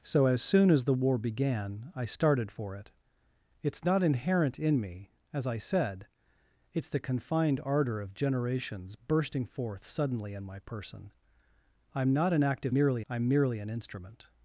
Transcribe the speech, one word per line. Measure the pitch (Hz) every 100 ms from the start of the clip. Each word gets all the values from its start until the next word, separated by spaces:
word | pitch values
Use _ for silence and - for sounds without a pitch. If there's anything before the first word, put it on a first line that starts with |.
So, | - 151
as | 131 127
soon | - 196 196
as | 147
the | 123
war | 131 131 127
began | 113 110 139 117 101 101 131
I | 131
started | 120 - 156 135 110
for | - 101
it. | 98 - _ _ _ _ _ _ _
It's | 151 -
not | 180 190
inherent | 175 127 139 185 147 143
in | 156 143
me. | 101 87 101 _ _
As | 143
I | 127 117
said, | - 185 117 95 - _ _ _ _ _ _
it's | 165 -
the | 139
confined | - 127 - 160 160 135
ardor | 139 143 131 107
of | 98
generations | 98 139 131 120 127 - 101 92
bursting | 104 - 160 147 139
forth | 120 - 117 98
suddenly | - - 139 123 104
in | 101
my | 98 98
person. | - 110 - 101 98 _ _ _ _ _ _ _ _
I'm | 139 131
not | 139 180
an | 165
active | 143 139 131
merely. | 131 143 123 107
I'm | 120 120
merely | 143 135 110
an | 107
instrument." | 113 - 101 92 110 - _